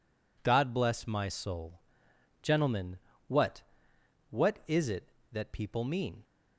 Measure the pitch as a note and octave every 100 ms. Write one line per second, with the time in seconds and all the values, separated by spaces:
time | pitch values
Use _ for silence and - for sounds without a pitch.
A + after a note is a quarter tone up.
0 | _ _ _ _ - B2+ C#3 A#2+ A#2+ A2+
1 | - G#2+ G2 - G#2 E2+ E2 F2 _ _
2 | _ _ _ _ - D3+ C#3+ G#2+ F2+ F#2
3 | _ _ _ C3+ A#2 - _ _ _ _
4 | _ _ _ A2 F3+ G#3+ - D#3+ C#3 F#2
5 | - _ _ A2 G#2 - G#2 A#2 B2 F3
6 | C3 G2+ - _ _